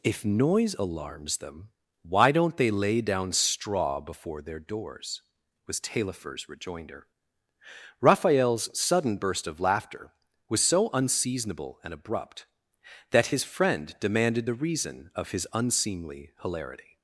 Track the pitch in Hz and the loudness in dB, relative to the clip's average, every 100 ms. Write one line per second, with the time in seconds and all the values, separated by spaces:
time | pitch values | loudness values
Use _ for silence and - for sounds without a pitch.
0 | - - 107 104 143 202 226 185 95 82 | 0 0 0 2 4 4 0 -2 -4 -4
1 | 73 73 76 - 71 76 104 _ _ _ | -8 -10 -8 -8 -8 -14 -20 _ _ _
2 | 82 95 127 156 170 151 120 101 101 113 | -2 6 6 6 2 2 2 2 2 0
3 | 110 95 95 87 - - 107 98 76 69 | 0 -2 0 0 -2 -2 -4 -2 0 -2
4 | 73 80 85 76 76 80 78 107 87 - | -8 -12 -10 -10 -10 -12 -8 -10 -8 -12
5 | - - _ _ _ _ - - - 123 | -12 -14 _ _ _ _ -8 -8 -4 -4
6 | 98 87 71 67 - 73 - 85 73 71 | -4 -6 -12 -12 -14 -14 -10 -10 -12 -16
7 | _ _ _ _ _ _ - - - _ | _ _ _ _ _ _ -20 -20 -20 _
8 | 135 190 190 139 123 113 - - - 180 | 6 8 6 6 6 2 -2 -4 2 2
9 | 143 98 98 90 - 80 92 104 - - | 2 0 -2 -2 -6 0 2 2 -2 -18
10 | 71 _ _ _ _ 113 - 175 220 127 | -18 _ _ _ _ 0 4 2 2 0
11 | 131 - 127 127 110 78 69 - 85 80 | 0 0 -2 -4 -6 -6 -8 -10 -14 -12
12 | 87 107 - - - _ _ _ - - | -6 -6 -6 -18 -20 _ _ _ -20 -20
13 | _ 117 - 135 - - 185 92 76 - | _ 4 4 -2 -4 0 0 0 -6 -4
14 | 101 110 117 117 120 120 160 160 - 65 | 0 2 2 2 -2 -4 -2 -2 -4 -10
15 | 78 - 92 98 - 113 120 - 107 90 | -10 -8 -6 -6 -4 -2 0 0 -2 -4
16 | 82 71 73 _ - 85 65 65 - _ | -8 -12 -14 _ -6 -6 -8 -12 -20 _